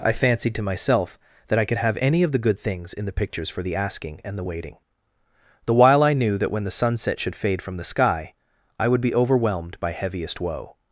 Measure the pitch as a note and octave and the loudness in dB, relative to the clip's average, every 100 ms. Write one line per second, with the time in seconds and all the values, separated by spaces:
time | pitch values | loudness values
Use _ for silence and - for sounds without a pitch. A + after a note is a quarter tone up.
0 | - - B2+ A#2+ A#2 A2 G2+ F#2 - A#2+ | 0 2 2 2 0 -2 -4 -2 2 2
1 | F2+ - _ _ _ A2 G#2+ A#2 A2+ G#2+ | 0 -10 _ _ _ 0 0 0 0 0
2 | C3 E3 F3 C3+ A2+ G2+ A2 F2+ F2 - | 2 2 2 2 2 0 -4 -6 -8 -6
3 | G2+ - G#2 - D#2+ - F2+ F2 G2+ - | -4 -2 -4 -4 -6 -4 -4 -2 -4 -6
4 | D#2 D#2 - G2 F#2 E2+ D#2+ D2+ _ _ | -8 -10 -10 -6 -6 -6 -10 -16 _ _
5 | _ _ _ _ _ _ - A#2 B2+ C#3+ | _ _ _ _ _ _ 0 6 8 8
6 | D3 C#3+ A2+ G2+ G#2 G#2+ G2 - A#2+ A#2 | 4 4 2 2 0 -2 -4 0 0 0
7 | - - F#2 - G#2 F#2+ - F#2 E2+ - | -2 -2 -6 -2 -2 -2 -4 -6 -4 0
8 | B2 E2 D#2 _ _ _ _ - A#2 B2 | 2 0 -6 _ _ _ _ -2 0 2
9 | B2 A2+ B2 C3 A2+ F#2 E2+ E2+ E2+ E2 | 2 2 2 2 2 -2 -6 -6 -6 -4
10 | G2 F#2 D#2+ - F2 D2 G1+ - _ | -6 -4 -6 -4 -4 -6 -10 -18 _